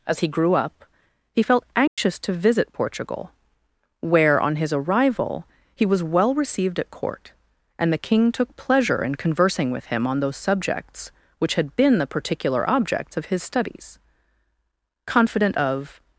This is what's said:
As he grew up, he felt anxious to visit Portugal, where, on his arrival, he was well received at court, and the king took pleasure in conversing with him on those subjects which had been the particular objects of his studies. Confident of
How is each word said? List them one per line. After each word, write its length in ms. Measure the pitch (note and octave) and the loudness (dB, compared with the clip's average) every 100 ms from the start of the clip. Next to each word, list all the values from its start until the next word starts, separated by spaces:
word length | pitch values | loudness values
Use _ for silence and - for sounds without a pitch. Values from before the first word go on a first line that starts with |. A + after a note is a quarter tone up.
| - | -4
As 120 | - | -2
he 80 | E3 | -2
grew 260 | D#3 E3 | 0 2
up, 320 | E3 C3+ _ - _ _ _ _ | 2 0 _ -20 _ _ _ _
he 120 | - | -2
felt 220 | G#3+ B3 _ | 2 2 _
anxious 440 | - D4 - F#3+ - | 0 0 0 -4 -2
to 140 | - | -6
visit 400 | F3+ G3+ A3 - | 0 0 2 -2
Portugal, 580 | - A2 - - - - _ _ _ _ _ _ _ | -4 -6 -4 -8 -8 -10 _ _ _ _ _ _ _
where, 420 | E3 E3 D#3 C#3+ | 2 4 4 4
on 140 | D3 | 2
his 180 | D3+ D#3 | 0 -2
arrival, 720 | C#3+ D3 G#3 C4+ A#3 C3 - - _ _ | -2 0 2 2 0 -4 -6 -12 _ _
he 120 | - | -2
was 180 | G3+ F#3+ | 0 2
well 300 | E3 E3+ A3 | 2 2 2
received 460 | C#4 C#4 - F#3 F3 | 0 -4 -2 -4 -4
at 120 | - | -8
court, 420 | - - - - _ _ _ _ - | -6 -8 -8 -18 _ _ _ _ -2
and 160 | E3 | 0
the 40 | D#3+ | 0
king 340 | - A3 A#3 | 0 2 2
took 240 | - B3 | 0 -4
pleasure 480 | - - C4+ A#3 C3 | -4 2 2 2 0
in 120 | B2+ | -2
conversing 560 | C#3 E3+ D#3 F#3 - B2+ | -2 -2 2 2 2 -2
with 140 | B2 | -4
him 220 | - A#2 B2 | -4 -2 0
on 120 | C#3 | 0
those 180 | C#3+ C3 | -2 -4
subjects 760 | - G3 - - - - - _ _ _ | -2 -2 -2 -6 -8 -18 -18 _ _ _
which 160 | E3 | -2
had 200 | - D3 | -2 -2
been 220 | - C#4 A3 | 2 4 4
the 100 | C#3 | 0
particular 600 | D3+ - E3 C#3+ B2 - | -4 -4 -4 0 0 0
objects 480 | C4 F#3 - - - | 0 0 -4 -4 -8
of 100 | - | -4
his 140 | F#3 | -6
studies. 580 | - C4 G#3+ - - - _ _ _ _ _ _ _ _ _ _ - | -4 -4 -4 -10 -20 -20 _ _ _ _ _ _ _ _ _ _ 0
Confident 500 | A#3+ A3+ G#3 G#3 - | 2 2 2 0 0
of 460 | C3+ C3+ C#3+ - _ | -2 -2 -8 -18 _